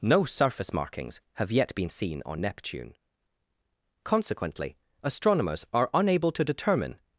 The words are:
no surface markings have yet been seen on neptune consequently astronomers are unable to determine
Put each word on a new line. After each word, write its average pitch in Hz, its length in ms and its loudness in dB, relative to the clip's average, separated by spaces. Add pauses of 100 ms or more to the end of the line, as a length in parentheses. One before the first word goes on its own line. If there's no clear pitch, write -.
no 156 220 6
surface - 480 0
markings 71 480 -6 (120)
have 101 180 -2
yet 123 240 2
been 87 140 -2
seen 80 360 -4
on 78 160 -6
neptune 85 540 -6 (1120)
consequently 92 720 -2 (260)
astronomers 139 720 2
are 120 200 2
unable 175 380 4
to 156 140 0
determine 139 540 0 (180)